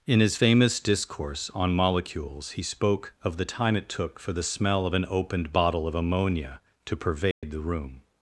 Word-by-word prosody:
In 120 -6 +6
his 110 -3 +5
famous 120 0 +6
discourse 75 -7 -2
on 90 -1 +1
molecules 90 -6 -1
he - - -7
spoke 100 -2 -1
of 85 - -3
the 95 - -2
time 110 +3 0
it 100 - -4
took - - -5
for - - -6
the - - -3
smell 100 -2 +1
of 90 - -2
an 90 -1 +2
opened 95 -4 -2
bottle 85 -2 +2
of 80 - -4
ammonia 85 -5 -1 0.3
to - - -3
pervade 80 -1 -2
the 80 - -6
room. 75 -5 -6
90 Hz, 190 wpm, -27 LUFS, 80-100 Hz, 0.3 s, In